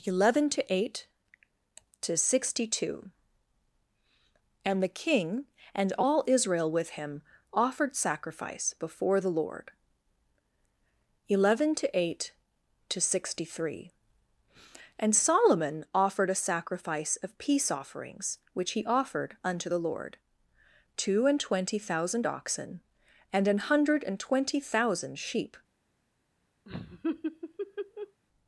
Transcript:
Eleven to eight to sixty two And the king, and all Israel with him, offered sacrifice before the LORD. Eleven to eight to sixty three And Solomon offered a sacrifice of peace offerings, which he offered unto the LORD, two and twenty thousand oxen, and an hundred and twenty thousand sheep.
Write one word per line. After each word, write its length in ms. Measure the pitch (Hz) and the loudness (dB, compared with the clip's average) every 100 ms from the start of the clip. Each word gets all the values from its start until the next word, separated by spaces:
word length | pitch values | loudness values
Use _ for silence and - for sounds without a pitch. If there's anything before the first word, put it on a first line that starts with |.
Eleven 460 | - 185 208 262 294 | -2 4 4 6 2
to 240 | - - | 0 0
eight 320 | 185 220 - - _ _ _ _ _ _ - _ _ | 0 0 -6 -16 _ _ _ _ _ _ -20 _ _
to 160 | - 165 | -4 0
sixty 580 | - 262 - - 226 - | 2 2 0 -4 -2 -2
two 360 | 160 151 196 _ _ _ _ _ _ _ _ _ _ _ _ _ _ _ | -2 -4 -12 _ _ _ _ _ _ _ _ _ _ _ _ _ _ _
And 160 | 196 190 | -2 0
the 60 | 185 | 0
king, 580 | - 330 277 160 226 285 _ - | -2 0 2 2 -4 -6 _ -8
and 180 | - 196 | -2 0
all 280 | - 254 311 | 2 2 2
Israel 460 | - 254 - 170 160 | 4 2 4 2 2
with 200 | 165 165 | 0 -2
him, 300 | - 147 147 _ - _ | -8 -8 -10 _ -20 _
offered 420 | - 247 254 220 | 2 2 2 -2
sacrifice 800 | - 185 147 165 - - - - - | 0 -2 -2 -6 -8 -10 -4 -6 -4
before 420 | 160 - 175 196 | -10 -2 2 2
the 80 | 185 | 2
LORD. 400 | 160 151 - - _ _ _ _ _ _ _ _ _ _ _ _ _ _ _ _ | 0 -2 -6 -16 _ _ _ _ _ _ _ _ _ _ _ _ _ _ _ _
Eleven 460 | 196 196 226 302 | 4 4 4 2
to 240 | 311 285 185 | 2 0 0
eight 340 | 170 - - _ _ _ _ _ _ | -2 -4 -10 _ _ _ _ _ _
to 100 | 185 | -4
sixty 460 | - 190 - - | 0 0 -2 -8
three 460 | 160 - 165 87 175 _ _ _ _ _ _ - - - - - | -8 -6 -6 -6 -14 _ _ _ _ _ _ -20 -20 -20 -20 -2
And 180 | 214 | 2
Solomon 680 | 214 - 349 466 185 151 156 - | 4 4 6 6 6 2 -4 -2
offered 380 | 190 196 - 190 | 2 2 2 0
a 100 | 190 | 0
sacrifice 760 | - 170 - 180 - 151 151 - | 0 -2 -2 -6 -4 -4 -2 -4
of 200 | - _ | -6 _
peace 320 | - 285 - | 0 2 2
offerings, 680 | 143 135 - - - - - _ | -4 -6 -12 -12 -8 -8 -8 _
which 180 | - 180 | -4 -2
he 120 | 220 214 | -2 2
offered 480 | 247 262 151 143 - | 0 0 -4 -6 -6
unto 260 | 185 175 170 | -4 -4 -2
the 120 | 175 | -2
LORD, 360 | 165 - - - _ _ _ _ _ _ _ - | -2 -4 -8 -14 _ _ _ _ _ _ _ -6
two 300 | - 196 269 | 0 4 4
and 160 | 285 | 2
twenty 380 | - 190 185 208 | 0 -2 -2 -4
thousand 460 | - 165 175 233 190 | -2 -2 0 0 -2
oxen, 540 | 135 - - - 180 _ _ _ _ _ | -4 -6 -6 -8 -14 _ _ _ _ _
and 160 | 196 202 | 2 4
an 80 | 202 | 2
hundred 480 | - 294 294 302 - | 4 4 4 2 0
and 120 | 196 | -6
twenty 440 | - 262 269 285 | 0 0 0 -4
thousand 580 | 277 220 233 180 135 139 | 0 0 2 0 -6 -10
sheep. 380 | - 226 - - _ _ _ _ _ _ _ _ _ _ - - - 175 320 - 311 - 320 - 392 - 392 - 415 _ _ _ | -4 -4 -4 -12 _ _ _ _ _ _ _ _ _ _ -14 -14 -14 -6 -6 -4 -8 -10 -16 -10 -10 -10 -12 -12 -14 _ _ _